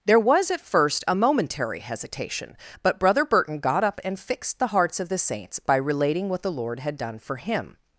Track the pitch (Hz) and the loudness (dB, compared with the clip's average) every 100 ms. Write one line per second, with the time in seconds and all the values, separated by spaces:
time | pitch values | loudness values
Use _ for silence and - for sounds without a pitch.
0 | 202 226 220 320 392 359 - 175 147 - | 6 4 6 2 2 -4 0 2 2 0
1 | - 185 240 294 151 - 117 85 - 113 | -2 2 2 2 -2 -4 -4 -4 -8 -10
2 | - - 107 - - - - - 185 - | -8 -8 -8 -8 -10 -16 -20 -2 -2 4
3 | 190 202 294 208 - 151 135 156 208 - | 4 4 4 2 2 -2 0 2 0 -2
4 | 190 196 - - - - 247 202 170 - | -6 -8 -6 -6 -6 -4 0 2 2 -2
5 | 175 185 - 107 95 - - 135 139 143 | -4 -4 -4 -6 -8 -8 2 2 2 0
6 | 143 160 196 185 196 147 117 120 147 147 | 0 0 -2 -4 -4 -4 -6 -4 -6 -6
7 | 117 113 - 131 202 208 85 _ _ | -8 -8 -8 -8 -4 -4 -6 _ _